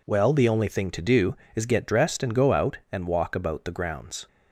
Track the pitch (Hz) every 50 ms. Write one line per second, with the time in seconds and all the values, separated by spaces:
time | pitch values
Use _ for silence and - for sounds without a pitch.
0 | _ - 107 101 101 131 156 147 123 113 110 110 107 92 - 104 98 90 - -
1 | 82 107 127 120 92 101 135 - - _ - 113 110 120 120 104 - - 104 113
2 | 147 175 - - - 123 110 123 135 139 98 76 85 131 - - _ _ - 98
3 | 87 87 85 85 82 - - 92 90 92 78 - _ 87 85 - 90 82 78 67
4 | 58 - - - - _ _ _ _ _